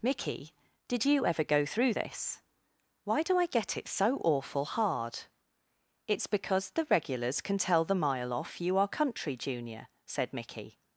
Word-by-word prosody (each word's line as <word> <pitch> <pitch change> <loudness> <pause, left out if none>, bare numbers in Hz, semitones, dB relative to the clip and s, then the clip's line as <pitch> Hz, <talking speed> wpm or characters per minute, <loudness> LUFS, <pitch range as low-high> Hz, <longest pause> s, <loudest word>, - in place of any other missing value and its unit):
Mickey, 240 - -2 0.3
did 245 -1 0
you 285 -1 +4
ever 165 -2 +2
go 145 0 +3
through 235 - +2
this? - - -4 0.6
Why 305 - +2
do 365 +2 +2
I 355 - +4
get 235 - -1
it - - -6
so 225 +8 +2
awful 140 -2 +1
hard?" 150 - -1 0.8
"It's 210 - 0
because 195 -2 0
the 325 - 0
regulars 130 - +1
can 200 0 -1
tell 170 -3 +4
the 195 - +1
mile 135 -8 0
off 120 - -5
you 180 +2 +1
are 200 +1 +4
country, 230 - -1
Junior," 120 -3 -6 0.2
said - - -2
Mickey. - - -9
185 Hz, 165 wpm, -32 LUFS, 140-235 Hz, 0.8 s, you